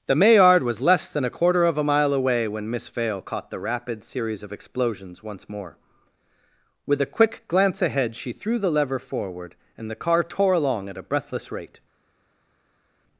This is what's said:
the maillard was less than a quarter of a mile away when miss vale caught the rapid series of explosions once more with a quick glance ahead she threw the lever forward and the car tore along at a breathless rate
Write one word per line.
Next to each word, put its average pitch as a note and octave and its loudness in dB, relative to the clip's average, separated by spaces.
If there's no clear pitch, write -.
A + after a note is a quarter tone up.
the C#3 2
maillard F3+ 6
was A#2 -2
less E3+ 2
than C#3+ -2
a B2 -2
quarter F3 2
of E3 2
a D3+ -2
mile D3 2
away B2+ 0
when G#2+ -6
miss A#2 -6
vale A2 -4
caught - -8
the G#2 -6
rapid A2+ -6
series A2 -6
of G2 -10
explosions G2+ -6
once G#2 -10
more G2+ -8
with C#3+ 0
a C3+ 2
quick - 0
glance F#3+ 2
ahead B2 0
she - -8
threw A#3 -4
the F#3+ 0
lever C#3 0
forward F2+ -6
and A2 -8
the A2 -6
car E3+ 2
tore F#3+ 2
along B2+ 0
at F#2 -10
a F#2 -10
breathless C3 -4
rate F#2 -10